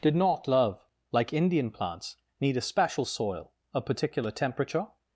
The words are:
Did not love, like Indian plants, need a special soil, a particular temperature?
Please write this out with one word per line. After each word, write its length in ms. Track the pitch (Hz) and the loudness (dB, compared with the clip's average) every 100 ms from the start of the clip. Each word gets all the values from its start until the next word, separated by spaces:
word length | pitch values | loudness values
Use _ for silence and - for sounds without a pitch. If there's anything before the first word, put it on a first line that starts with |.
Did 140 | 151 | 4
not 320 | 160 190 160 - | 4 2 0 2
love, 360 | 131 113 95 _ _ _ | 4 4 0 _ _ _
like 200 | 120 117 | 0 0
Indian 380 | 156 180 170 120 | 2 2 2 0
plants, 480 | - 92 87 - - _ _ | -4 -6 -6 -14 -16 _ _
need 180 | 139 123 | 0 0
a 40 | |
special 440 | - - 175 - | -2 0 0 0
soil, 460 | 127 - 107 87 - _ _ | -4 -2 -2 -4 -10 _ _
a 100 | 135 | -6
particular 500 | - 123 147 - 110 | -2 -2 -2 -2 -4
temperature? 560 | - 135 123 139 160 214 _ _ | -2 -4 -2 -2 -2 -4 _ _